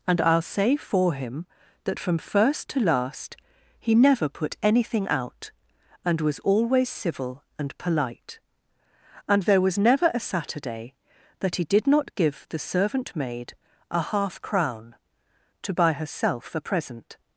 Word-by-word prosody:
And 180 -1 +3
I'll 165 0 +4
say 205 - +1
for 185 - +1
him 135 +4 -7 0.4
that 190 - -3
from 175 -2 0
first 215 - +1
to 275 - -1
last 150 - -1 0.4
he 225 -1 +2
never 245 - +6
put 150 +2 -5
anything 220 -1 +2
out, 130 -4 -3 0.5
and 170 -2 +1
was 150 -1 0
always 235 +6 +3
civil 140 - -5
and 140 -2 -6
polite, 170 - -3 0.9
and 200 -1 +3
there 195 0 +5
was 190 0 +1
never 255 +11 +5
a 240 - -1
Saturday 135 - -5 0.5
that 190 -2 -1
he 175 - 0
did 205 - +2
not 290 +1 +3
give 155 -7 -1
the 160 - -5
servant 205 - -1
maid 120 -5 -5 0.4
a 170 - +1
half 200 +2 -2
crown 120 - -2 0.7
to 195 - -3
buy 170 -2 +4
herself 145 -3 -3
a 160 - -1
present. 145 - -5
175 Hz, 150 wpm, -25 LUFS, 145-210 Hz, 0.9 s, never